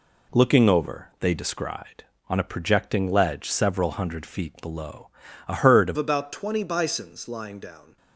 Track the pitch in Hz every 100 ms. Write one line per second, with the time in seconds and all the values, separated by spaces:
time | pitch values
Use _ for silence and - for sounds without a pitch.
0 | _ _ _ 117 123 135 110 87 71 -
1 | - _ 92 82 - - - 78 - -
2 | _ _ _ 92 - 92 85 101 - 104
3 | 92 98 87 73 - - 101 92 87 -
4 | 90 82 78 - 80 - 85 80 76 -
5 | - _ - - - - 135 120 87 -
6 | 139 143 143 - 208 214 180 170 165 -
7 | 90 85 - 117 107 101 95 80 76 _
8 | _